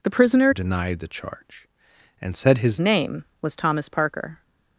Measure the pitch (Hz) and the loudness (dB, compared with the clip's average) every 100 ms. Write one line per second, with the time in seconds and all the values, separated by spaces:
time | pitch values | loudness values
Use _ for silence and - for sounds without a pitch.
0 | - - 247 254 269 269 90 90 90 87 | -2 2 4 4 2 2 -2 0 -2 -4
1 | 80 - - - _ - _ _ _ _ | -8 -12 -12 -14 _ -20 _ _ _ _
2 | _ _ 92 90 135 127 117 110 190 202 | _ _ -8 0 4 4 2 0 2 2
3 | - - - _ 156 - 160 151 - - | 0 -8 -12 _ -10 -4 -2 -2 -4 -2
4 | 151 - - 160 _ _ _ | -2 -4 -12 -16 _ _ _